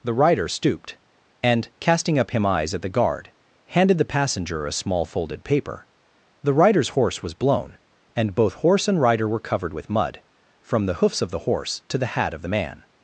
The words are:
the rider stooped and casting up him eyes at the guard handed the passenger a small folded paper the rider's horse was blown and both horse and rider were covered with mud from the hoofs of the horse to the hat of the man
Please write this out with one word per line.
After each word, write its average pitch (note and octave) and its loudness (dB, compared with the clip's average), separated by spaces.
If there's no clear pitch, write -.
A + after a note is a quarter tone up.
the A#2 -4
rider C3 4
stooped - -2
and A#2+ 2
casting E3+ 2
up A#2+ 0
him A2 0
eyes E2+ 0
at F2+ -6
the F#2+ -6
guard F#2 -2
handed F#3 4
the D3+ 0
passenger E2+ -2
a D2 -4
small F2 -2
folded D#2 -6
paper - -4
the C#3 0
rider's E3+ 4
horse A2+ 0
was E2+ -8
blown B2+ -2
and A2 0
both A2 2
horse F#3+ 2
and G3 0
rider A#2 2
were A2+ -2
covered F#2 -4
with D#2 -8
mud F#2 -2
from G#2 0
the F#2 -2
hoofs - 0
of G2+ -2
the E2+ -6
horse F2+ -4
to C3+ -4
the B2 -4
hat F2+ 0
of D#2 -12
the E2+ -8
man F2+ -4